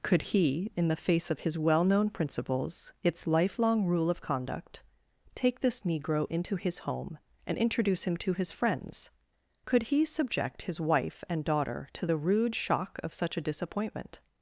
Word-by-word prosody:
Could 180 -4 +3
he, 180 - +1
in 170 -1 +2
the 160 - +2
face 170 +1 +1
of 160 - -1
his 165 0 -1
well 160 +1 +4
known 200 +3 +4
principles, 150 -5 -2
its 175 0 +2
lifelong 200 +7 +3
rule 175 -2 +2
of 175 - -1
conduct, 130 -3 -5 0.5
take 250 0 +1
this 255 -3 +1
negro 155 -4 -1
into 175 +5 -2
his 180 -1 -1
home 65 +2 -6 0.3
and - - -3
introduce 225 -5 +2
him 175 -2 -1
to 185 +2 -1
his 180 -2 -1
friends? 235 +7 -2 0.6
Could 245 -2 +3
he 285 +6 +3
subject 310 -4 0
his 175 -3 -5
wife 155 -4 +1
and 160 -4 -2
daughter 150 -3 -1
to 180 - -5
the 165 -2 +2
rude 210 +9 +2
shock 185 - -1
of - - -6
such 170 -1 -1
a - - -1
disappointment? 175 +8 -5
175 Hz, 175 wpm, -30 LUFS, 160-205 Hz, 0.6 s, well